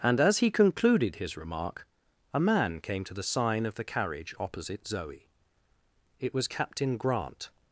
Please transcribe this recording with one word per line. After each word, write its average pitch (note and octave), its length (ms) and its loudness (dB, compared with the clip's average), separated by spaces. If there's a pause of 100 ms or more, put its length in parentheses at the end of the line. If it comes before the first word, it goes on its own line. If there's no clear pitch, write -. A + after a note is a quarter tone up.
And A#2+ 160 4
as F3+ 200 4
he A#3 120 4
concluded G3+ 640 4
his - 220 -8
remark E2 480 -6 (480)
a C#3 60 2
man D#3 400 2
came G2 240 -6
to - 100 -10
the G2 100 -6
sign A2+ 420 0
of A2 100 -6
the - 80 -6
carriage E2 560 -4
opposite F#2+ 480 -8
Zoe. D#2+ 400 -8 (920)
It B2+ 140 -4
was C3 160 -2
Captain C3 520 -2
Grant. A2 520 -2 (220)